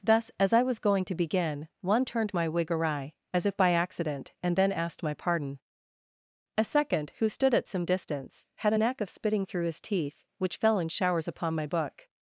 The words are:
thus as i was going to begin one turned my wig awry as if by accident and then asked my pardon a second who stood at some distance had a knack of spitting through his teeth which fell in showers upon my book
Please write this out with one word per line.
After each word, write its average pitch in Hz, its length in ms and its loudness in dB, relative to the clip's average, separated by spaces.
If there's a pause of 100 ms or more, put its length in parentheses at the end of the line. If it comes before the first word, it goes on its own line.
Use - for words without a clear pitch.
thus 220 360 2
as 196 120 2
i 233 120 6
was 254 160 -2
going 196 260 2
to 180 100 -4
begin 160 520 -2 (140)
one 220 240 2
turned 220 280 -2
my 170 160 0
wig 165 240 0
awry 156 440 -2 (180)
as 180 120 0
if 202 120 0
by 180 140 4
accident 160 720 -2
and 175 140 0
then 196 160 4
asked 170 320 -4
my 151 100 -2
pardon 147 460 -4 (960)
a 220 80 2
second 190 540 -2
who 220 100 2
stood 262 260 2
at 175 140 2
some 175 180 -2
distance 160 600 -4 (100)
had 214 160 2
a 220 60 2
knack 226 260 0
of 196 80 -2
spitting 202 360 0
through 175 200 -2
his 165 160 -2
teeth 160 440 -2 (120)
which 185 200 -2
fell 220 220 4
in 165 100 -2
showers 180 380 0
upon 165 280 -4
my 156 120 -2
book 151 420 -4 (160)